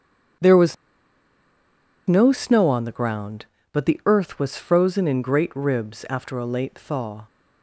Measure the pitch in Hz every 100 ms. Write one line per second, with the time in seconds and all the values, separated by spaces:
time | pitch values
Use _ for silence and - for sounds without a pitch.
0 | _ _ _ _ 185 185 170 - _ _
1 | _ _ _ _ _ _ _ _ _ _
2 | - 180 247 262 - 226 170 120 117 -
3 | 120 107 104 107 - _ _ 147 143 -
4 | - 208 180 - 139 - - 175 185 190
5 | 175 131 123 143 165 139 143 127 107 -
6 | - 131 - 127 120 123 131 - - 143
7 | 113 104 110 _ _ _